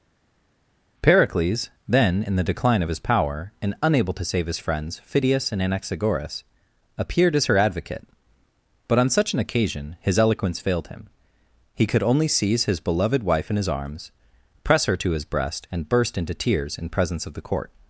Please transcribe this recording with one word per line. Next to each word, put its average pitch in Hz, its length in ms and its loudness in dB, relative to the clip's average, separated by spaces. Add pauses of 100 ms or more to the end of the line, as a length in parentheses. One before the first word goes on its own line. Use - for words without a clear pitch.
(1000)
Pericles, 117 680 4 (180)
then 101 360 2
in 98 120 -2
the 92 80 2
decline 95 400 2
of 82 60 -2
his 82 120 -4
power, 82 520 -2 (100)
and 101 200 -2
unable 131 320 2
to 92 100 -6
save 85 240 -2
his 85 100 -4
friends 78 480 -4
Phidias 131 460 0
and 98 100 -2
Anaxagoras, 92 840 -4 (540)
appeared 170 380 0
as 143 100 2
her 101 120 4
advocate. 98 500 -2 (800)
But 117 100 4
on 127 120 4
such - 240 0
an 143 60 0
occasion 85 600 -2
his 92 180 2
eloquence 110 420 2
failed 87 280 -2
him. - 220 -14 (640)
He 113 120 2
could 101 180 2
only 143 240 2
seize 110 380 0
his 92 140 0
beloved 104 440 0
wife 82 260 0
in 107 60 0
his 98 120 -2
arms, 71 440 -6 (520)
press 160 220 2
her 95 100 2
to 90 160 -2
his 78 140 -2
breast, 71 440 -4
and 82 200 -6
burst 120 280 2
into 85 160 -4
tears 76 440 -4
in 85 120 -8
presence 85 360 -2
of 76 80 -14
the - 80 -10
court. 71 300 -6 (180)